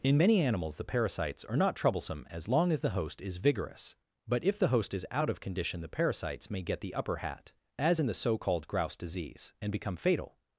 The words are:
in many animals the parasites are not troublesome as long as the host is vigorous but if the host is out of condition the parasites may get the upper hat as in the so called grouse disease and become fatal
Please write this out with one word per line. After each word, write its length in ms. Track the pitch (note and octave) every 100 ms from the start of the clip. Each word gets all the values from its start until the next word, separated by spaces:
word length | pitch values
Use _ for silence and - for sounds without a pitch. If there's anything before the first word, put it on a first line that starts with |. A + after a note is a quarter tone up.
in 140 | C3+ C#3+
many 240 | F#3+ G#3+
animals 360 | C#3+ G2 D#2+ D2+
the 60 |
parasites 600 | A2 B2 G#2+ - D#2 C#2+
are 100 | -
not 200 | C3 F#3+
troublesome 500 | - C3+ F#2 - D2+ -
as 160 | E2+ F2+
long 240 | C3 F3+
as 100 | D#3
the 80 | C3
host 300 | F#2 D#2+ -
is 160 | G2 F2
vigorous 580 | B2 A#2 D#2+ - - - _ _ -
but 160 | A#2
if 140 | F#3 -
the 120 | E3
host 260 | A#2+ G2+
is 100 | G2 -
out 180 | C3 C3
of 100 | -
condition 420 | G2 F2+ F2 F2
the 60 | D#2+
parasites 640 | - D#3+ A2 D#2+ D2 -
may 140 | G2
get 180 | F2+ F2
the 140 | F#2+
upper 220 | C#3 - E2+
hat 360 | D#2 C#2+ - _ _ -
as 240 | D3 E3
in 60 | C3+
the 80 |
so 240 | - A#2+ A2
called 280 | - F2 -
grouse 300 | G2 D#2+ -
disease 560 | E2+ F2+ D2+ - - _
and 140 | G#2
become 240 | G2+ G#2+ F2+
fatal 400 | F#3 E3 C#2+ _ _